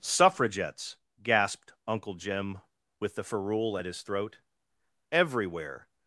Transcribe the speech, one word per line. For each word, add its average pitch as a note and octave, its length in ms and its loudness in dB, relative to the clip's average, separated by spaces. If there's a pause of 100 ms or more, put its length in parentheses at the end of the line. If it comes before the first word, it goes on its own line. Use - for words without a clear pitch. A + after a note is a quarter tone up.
"Suffragettes," G2+ 960 2 (240)
gasped G#2 520 2 (120)
Uncle A2 280 -4
Jim G2 460 -6 (400)
with G#2 160 -4
the G2+ 80 -6
ferule G#2+ 540 -2
at F2+ 100 -6
his F2 160 -10
throat. G2+ 360 -6 (760)
"Everywhere!" F#2+ 760 -2 (180)